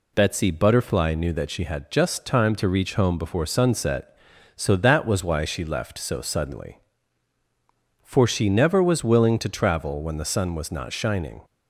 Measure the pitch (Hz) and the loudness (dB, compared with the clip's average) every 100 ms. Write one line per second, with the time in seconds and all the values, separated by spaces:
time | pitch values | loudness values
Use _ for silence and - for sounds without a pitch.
0 | _ - 101 - 98 80 104 120 - 98 | _ 2 2 2 -2 2 4 4 2 0
1 | 80 78 85 80 73 - 76 73 69 143 | 2 0 -2 -2 -4 -6 -6 -6 -2 0
2 | 175 - - 131 110 107 98 95 95 - | 0 -2 -2 2 2 2 0 0 0 0
3 | 92 85 - 90 78 - 127 113 - 65 | 0 0 -4 -4 -2 2 2 2 -2 -4
4 | - _ _ - _ - - 95 120 151 | -8 _ _ -20 _ -6 0 4 4 4
5 | - 95 87 78 78 - 78 69 - - | 2 -2 0 -2 -2 -6 -6 -6 -8 -12
6 | - 64 - 85 69 58 50 - _ _ | -8 -8 -4 -6 -6 -8 -14 -18 _ _
7 | _ _ _ _ _ _ _ _ _ _ | _ _ _ _ _ _ _ _ _ _
8 | _ 139 120 - 104 101 156 190 175 165 | _ 2 4 2 2 4 4 2 2 0
9 | 117 117 113 113 110 - 104 82 76 73 | 4 4 4 2 -4 -2 0 0 -4 -6
10 | 78 76 76 110 92 82 76 78 62 - | -6 -6 -4 -4 -2 -4 -6 -8 -8 -4
11 | 110 101 71 55 - _ | -2 -2 -4 -12 -20 _